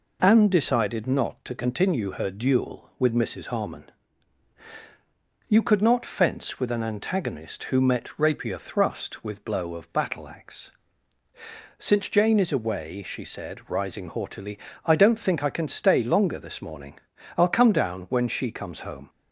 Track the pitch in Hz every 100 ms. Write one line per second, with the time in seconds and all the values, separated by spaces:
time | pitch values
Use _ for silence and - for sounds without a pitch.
0 | _ _ 190 226 208 175 - 123 107 113
1 | 123 135 95 - - 120 127 123 196 143
2 | 98 110 101 98 123 127 65 - _ _
3 | 127 117 113 131 127 117 101 76 - _
4 | _ _ _ _ _ _ - - - _
5 | _ _ _ _ _ 214 226 208 220 247
6 | - - 151 - - - 117 117 113 104
7 | - 190 135 78 82 - - 131 131 123
8 | - - 156 151 113 90 - - 170 -
9 | - - 110 101 - 101 87 85 - 156
10 | 139 - 73 - - - - _ _ _
11 | _ _ _ - - - - _ - 202
12 | - 202 220 220 180 135 110 95 78 95
13 | 95 - 87 - 82 95 - 90 98 101
14 | 82 117 98 - 101 104 - - - 160
15 | 214 233 - 170 147 - 156 - 196 156
16 | 113 175 190 85 78 - 90 76 69 -
17 | _ _ - - 175 208 247 165 95 90
18 | 92 127 120 - 120 - 95 - 98 69
19 | 71 _ _